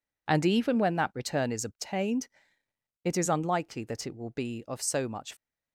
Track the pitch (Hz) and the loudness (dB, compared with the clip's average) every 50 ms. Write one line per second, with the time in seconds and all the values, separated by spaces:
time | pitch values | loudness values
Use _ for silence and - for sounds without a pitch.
0 | _ _ _ _ _ - 156 151 151 180 202 233 233 - 247 226 214 175 175 170 | _ _ _ _ _ 2 2 4 4 4 4 4 4 2 2 4 4 2 4 2
1 | 151 - _ 123 123 - - 143 131 120 120 107 117 110 - _ - - - 190 | 0 0 _ -6 -6 -2 0 0 0 0 -2 -2 -4 -8 -8 _ -8 -4 -2 -2
2 | 196 208 233 254 - - _ _ _ _ _ _ _ _ _ _ _ _ _ _ | 0 0 0 -2 -2 -4 _ _ _ _ _ _ _ _ _ _ _ _ _ _
3 | _ 175 170 180 170 170 160 156 160 170 180 175 156 _ - 135 110 - 117 - | _ 0 0 2 2 2 2 2 2 2 0 0 0 _ -8 -8 -6 -6 -6 -6
4 | - 120 110 113 117 117 - - 123 120 117 113 - - 127 - - - - 143 | -6 -8 -8 -8 -10 -6 -4 -4 -4 -2 -4 -6 -6 -8 -8 -4 -4 -2 0 0
5 | 131 117 110 107 - - - _ _ _ _ _ _ _ | -2 -2 -4 -8 -10 -12 -18 _ _ _ _ _ _ _